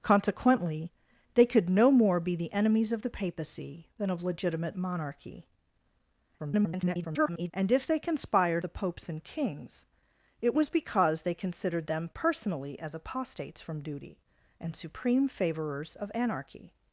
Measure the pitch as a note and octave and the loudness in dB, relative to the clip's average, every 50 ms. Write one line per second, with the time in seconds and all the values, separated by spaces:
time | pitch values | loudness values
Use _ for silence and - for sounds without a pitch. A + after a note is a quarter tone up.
0 | - - G3+ G3+ - - F#3+ - - B3 B3+ - E3+ E3 D#3 D#3 D#3+ E3+ _ _ | 6 6 4 6 6 0 -2 2 4 4 4 4 2 -4 -4 -6 -8 -10 _ _
1 | _ _ _ _ _ _ _ A#3+ A#3+ A#3+ - A#3+ F3 F3 F#3 G3 A#3 C4+ C#4 B3 | _ _ _ _ _ _ _ 6 6 8 8 4 4 6 4 6 8 8 8 6
2 | A3 G3 F3 F3 E3 F3+ F3 E3 G3+ - - G3+ G#3 G#3+ A3 A3 A3+ G#3 A#3 G#3+ | 6 6 4 2 0 -2 -2 -2 -4 -4 -2 0 2 4 4 2 2 0 -2 -4
3 | A3 A#3+ - - G3+ F3 E3+ - D#3+ - - - C#3+ C#3 C#3 E3 E3 _ _ - | -4 -6 -4 -2 -4 -4 -4 -4 -6 -6 -6 -8 -10 -10 -12 -14 -16 _ _ -6
4 | G#3 F#3+ F#3 E3+ F3 F3+ F3 - - F3 D#3+ D#3+ E3 D#3 - F#3 F3+ F#3 F3+ E3+ | -2 -2 -2 -2 -2 -4 -4 -2 -2 -2 -2 -2 -4 -6 -4 -4 -4 -4 -4 -4
5 | D#3 C#3+ - _ - - - - - _ _ _ _ _ _ _ _ _ _ _ | -6 -6 -8 _ -14 -14 -14 -14 -18 _ _ _ _ _ _ _ _ _ _ _
6 | _ _ _ _ _ _ _ _ D#3 D3 C#3+ G#3 G#3 E3+ D#3+ F3+ - F3+ F3 E3+ | _ _ _ _ _ _ _ _ -6 0 2 2 2 2 0 0 0 0 0 -2
7 | E3+ D#3+ D#3 - D#4 D4 E3+ D#3+ F3 E3+ - F#3+ G3 F#3 A#3+ C4+ - - D#4+ D#4 | -4 -2 0 2 2 0 0 -4 -6 -6 -2 -2 2 2 2 2 4 2 0 0
8 | - E4+ E4 C#4+ - - - G3 F3+ F3 E3 E3+ E3+ E3+ _ - G#3+ F3+ F3 - | 2 -2 -2 -2 -2 2 2 4 4 4 2 0 -2 -4 _ -4 -4 -4 -4 -6
9 | - - D#3+ D#3 _ - - D#4 D4 G3+ C#3+ D3+ - - - - - _ _ _ | -10 -8 -8 -8 _ -10 -4 -4 -4 -2 -4 -6 -12 -12 -14 -16 -18 _ _ _
10 | _ _ _ _ _ _ _ _ A#3 A#3+ A#3 D4+ D4+ - - D#4+ - - - G#3+ | _ _ _ _ _ _ _ _ -2 2 2 2 0 2 0 -2 -2 0 2 4
11 | F3 D#3+ D#3 E3 - F3+ F3 - - F#3 F3 - - F3 E3 E3+ D#3+ - D#3+ D#3+ | 4 4 2 0 -2 -4 -4 -2 -4 -6 -6 -4 -4 -2 -2 -2 -2 -2 -4 -4
12 | E3 E3 _ - - E4 D#4 - - G#3 E3+ C#3 C3+ C#3+ C#3+ - E3 D3+ C#3+ D#3+ | -4 -6 _ 0 0 0 0 0 -4 -4 -4 -4 -6 -8 -8 -8 -10 -10 -10 -10
13 | _ - - C4 B3+ - - - C#3+ C#3+ - - - - D#3 D3+ C#3 D#3 D3 C#3+ | _ -8 -6 -6 -6 -6 -8 -10 -10 -10 -10 -12 -10 -8 -8 -6 -6 -6 -8 -8
14 | C#3+ C#3+ - _ _ _ _ _ _ _ _ _ - E3 D#3+ - - D#3 - - | -10 -14 -18 _ _ _ _ _ _ _ _ _ -8 -8 -8 -8 -10 -12 -12 -4
15 | - B3 A#3+ C4 C#4 C4 - - G3 E3 D#3 D#3+ D#3 D3+ C#3 C#3 D#3+ - - - | 0 2 4 4 2 0 0 0 0 0 0 -2 -4 -4 -4 -6 -8 -10 -8 -10
16 | G#3 G3+ - A3+ B3 A#3 F#3+ C3+ C#3+ _ - - - - _ _ _ _ | -8 -6 -2 -2 -2 0 -2 -4 -6 _ -16 -20 -20 -20 _ _ _ _